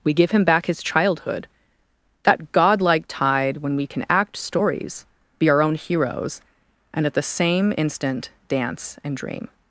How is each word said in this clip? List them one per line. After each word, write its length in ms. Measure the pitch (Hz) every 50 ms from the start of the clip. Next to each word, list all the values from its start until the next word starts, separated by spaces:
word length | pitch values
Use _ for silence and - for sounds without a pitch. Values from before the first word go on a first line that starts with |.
| _
We 100 | 156 151
give 180 | 160 170 170
him 120 | - 214 185
back 220 | 165 160 170 -
his 160 | - 165 -
childhood, 640 | - - - 160 175 202 170 - - 127 - - - _ _ _ _ _ _ _ _ _ _ _ _ _ _ _ _
that 280 | 202 - - 160 -
godlike 540 | - 175 165 190 214 196 190 175 165 160 160
tide 500 | - - - 139 135 135 135 135 135 135
when 180 | 147 151 143 143
we 100 | 139 143
can 200 | - - 127 - -
act 260 | 170 185 208 _ -
stories, 720 | - - - - 180 208 185 - - - - - - - _ _ _ _ _ _
be 120 | _ 165 156
our 120 | 143 147
own 140 | 151 156 160
heroes, 680 | 156 - - 175 165 139 120 - - - 139 - - _ _ _ _ _ _ _ _ _ _ -
and 120 | 160 151
at 80 | 147 -
the 80 | 147
same 520 | 147 - - - 175 170 175 185 196 208 -
instant 540 | - 156 151 - - - 135 131 127 120 - _ _ _
dance 500 | _ 139 131 123 - - - - - - - -
and 120 | 147 139
dream." 340 | - - - - - 50 - _ _ _ _